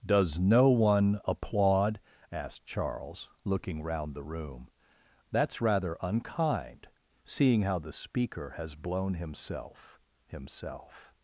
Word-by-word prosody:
'Does 95 -6 +3
no 115 +8 +7
one 105 -4 +5
applaud?' 100 +1 +2 0.3
asked - - -8
Charles, - - -6
looking 95 -5 -3
round 75 -3 -4
the 70 - -8
room. 70 -5 -9 0.6
'That's - - +1
rather 100 -7 +1
unkind, 115 - -2 0.4
seeing 120 -7 +4
how 95 -2 0
the 80 0 -10
speaker 125 - -4
has 80 -2 -8
blown 90 +4 -2
himself 80 -3 -9 0.3
himself. 65 - -11
95 Hz, 110 wpm, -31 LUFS, 80-105 Hz, 0.6 s, no